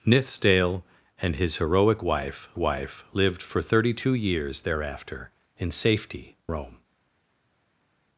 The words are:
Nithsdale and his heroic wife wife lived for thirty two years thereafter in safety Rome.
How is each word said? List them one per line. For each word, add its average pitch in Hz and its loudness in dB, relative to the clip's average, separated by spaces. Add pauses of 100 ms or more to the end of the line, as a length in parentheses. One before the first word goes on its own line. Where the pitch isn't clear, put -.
Nithsdale 95 2 (380)
and 87 -2
his 80 -2
heroic 98 2
wife 73 -4
wife 71 -4
lived 95 0
for - -2
thirty 113 2
two 131 0
years 85 -2
thereafter 73 -6 (260)
in 85 -4
safety - -2
Rome. 69 -8 (1400)